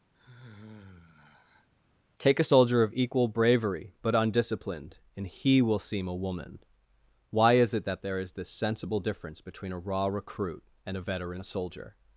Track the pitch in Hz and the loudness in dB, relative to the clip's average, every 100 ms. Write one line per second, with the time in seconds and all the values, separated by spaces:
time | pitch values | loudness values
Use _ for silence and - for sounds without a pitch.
0 | _ _ _ 123 123 104 107 107 98 90 | _ _ _ -20 -20 -20 -20 -20 -20 -20
1 | 82 78 73 76 _ _ _ _ _ _ | -20 _ -20 _ _ _ _ _ _ _
2 | _ _ 139 139 160 135 123 120 110 123 | _ _ 0 2 6 6 6 4 2 0
3 | 123 131 120 110 113 123 107 85 - _ | -2 0 0 2 4 4 2 -4 -10 _
4 | 113 113 110 107 117 107 - 82 80 - | 0 2 2 0 0 -4 -6 -8 -12 -20
5 | _ - 98 - 139 135 113 107 - 104 | _ -12 -12 -2 2 4 4 0 -2 -6
6 | 92 92 95 90 - - _ _ _ _ | -4 -4 -4 -6 -8 -16 _ _ _ _
7 | _ _ _ 110 113 123 117 110 98 92 | _ _ _ 4 6 6 4 0 -4 -6
8 | 98 95 95 - 90 - 107 107 90 104 | -4 -4 -6 -8 -8 -4 -4 -4 -4 -2
9 | 92 98 82 78 - - 95 90 90 95 | -2 -6 -12 -14 -16 -12 -8 -8 -4 -2
10 | 98 101 - - 95 73 _ _ - 95 | 0 -2 -8 -6 -4 -4 _ _ -10 -8
11 | 90 92 90 90 95 101 90 - 53 _ | -6 -6 -6 -8 -6 -6 -6 -10 -16 _
12 | _ | _